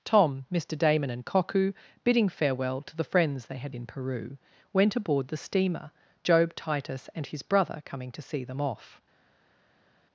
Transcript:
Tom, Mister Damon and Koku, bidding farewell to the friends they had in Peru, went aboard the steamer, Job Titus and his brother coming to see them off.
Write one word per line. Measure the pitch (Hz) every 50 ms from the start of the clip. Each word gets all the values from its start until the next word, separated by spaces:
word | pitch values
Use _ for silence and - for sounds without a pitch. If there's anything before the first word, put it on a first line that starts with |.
| _
Tom, | - - 214 175 147 131 135 131 _
Mister | 180 170 - - 160
Damon | 147 170 151 156 156 147 131
and | 120 127 -
Koku, | - - 190 180 - - 190 190 196 196 - - - _ _ _
bidding | 240 233 240 214 190
farewell | - - 156 139 131 123 131 127 131 135 -
to | - -
the | 160 139
friends | - - 180 165 151 139 131 -
they | - 143
had | 127 120 143 131
in | 123 120
Peru, | - - 139 127 135 131 120 - - 139 - _ _ _ _ _ _
went | - 190 202 208 -
aboard | 247 208 - 147 139 131 135
the | 156
steamer, | 147 - - - 190 190 185 170 - - 147 _ _ _ _ _ _
Job | _ - 170 165 170 165 -
Titus | - - 160 151 143 - - 135 135 - - _
and | 175 139
his | - - 143
brother | - _ 196 196 - - - 151 -
coming | - - 131 127 127
to | - -
see | 143 - - 139
them | 127 120 127 135
off. | 147 139 110 - - - - - _ _ _ _ _ _ _ _ _ _ _ _ _ _ _ _ _ _ _ _ _ _